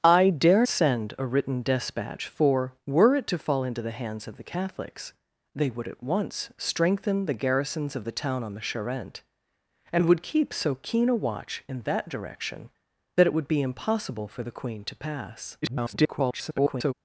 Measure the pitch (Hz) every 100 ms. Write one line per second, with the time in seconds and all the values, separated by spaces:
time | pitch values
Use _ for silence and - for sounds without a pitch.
0 | 165 175 190 156 165 202 240 - 156 120
1 | 107 - 131 135 - 127 120 127 - -
2 | 110 143 - - 147 131 131 _ - 143
3 | 226 277 - 170 - 139 131 120 113 110
4 | 117 110 113 - - 175 190 - - -
5 | - _ _ _ _ 139 139 117 117 -
6 | 127 190 196 - - - - - 170 196
7 | 208 196 190 117 131 131 143 160 143 131
8 | 107 - 143 131 113 104 - 117 107 131
9 | - - _ _ _ _ _ _ _ 170
10 | 165 175 - 302 294 - 156 131 - 226
11 | 240 233 131 107 - - - 127 113 165
12 | - 120 95 - - - 110 _ _ _
13 | _ - 175 156 139 151 135 127 - 220
14 | - 107 107 - 117 - 123 110 101 -
15 | 156 147 101 113 - - 139 127 120 -
16 | 151 - 131 - - - 143 135 139 -